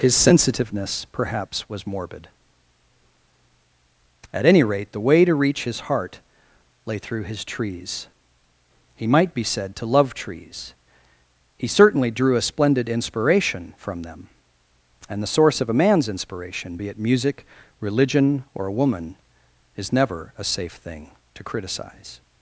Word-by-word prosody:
His 125 Hz, -1 st, +5 dB
sensitiveness, 120 Hz, -, +4 dB
perhaps, -, -, -5 dB
was 105 Hz, -3 st, -10 dB
morbid. 100 Hz, -4 st, -9 dB, 2.1 s
At 130 Hz, -, 0 dB
any 175 Hz, -2 st, +9 dB
rate 105 Hz, -1 st, -4 dB
the 105 Hz, +1 st, -6 dB
way 155 Hz, +6 st, +7 dB
to 170 Hz, -2 st, +3 dB
reach 140 Hz, -1 st, 0 dB
his 115 Hz, -2 st, -5 dB
heart -, -, -4 dB, 0.7 s
lay 110 Hz, -, -4 dB
through 110 Hz, +1 st, -7 dB
his 110 Hz, -2 st, -8 dB
trees. 95 Hz, -6 st, -7 dB, 0.9 s
He 115 Hz, -, -9 dB
might 160 Hz, +8 st, +4 dB
be 120 Hz, -, -2 dB
said 100 Hz, -3 st, -3 dB
to 115 Hz, -, -8 dB
love 135 Hz, +1 st, +3 dB
trees. 85 Hz, -8 st, -11 dB, 0.8 s
He -, -, -6 dB
certainly 145 Hz, -, +6 dB
drew 130 Hz, +3 st, +1 dB
a 120 Hz, -, +1 dB
splendid 140 Hz, -5 st, +1 dB
inspiration 115 Hz, -, 0 dB
from 95 Hz, -4 st, -9 dB
them, 80 Hz, -1 st, -16 dB, 0.8 s
and 100 Hz, -, -7 dB
the 105 Hz, -1 st, -3 dB
source 155 Hz, -5 st, +5 dB
of 130 Hz, -, -2 dB
a 115 Hz, -, +1 dB
man's 175 Hz, -, +4 dB
inspiration, 90 Hz, -2 st, -8 dB
be 100 Hz, +3 st, -8 dB
it 100 Hz, -, -11 dB
music, 130 Hz, +5 st, -1 dB, 0.4 s
religion, 135 Hz, +5 st, +2 dB
or 95 Hz, 0 st, -6 dB
a 100 Hz, +4 st, -6 dB
woman, 110 Hz, -13 st, -1 dB, 0.6 s
is 100 Hz, +1 st, -8 dB
never 125 Hz, -11 st, 0 dB
a -, -, -10 dB
safe -, -, -3 dB
thing 80 Hz, -3 st, -15 dB, 0.2 s
to -, -, -16 dB
criticize. -, -, -9 dB
115 Hz, 145 wpm, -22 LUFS, 100-135 Hz, 2.1 s, any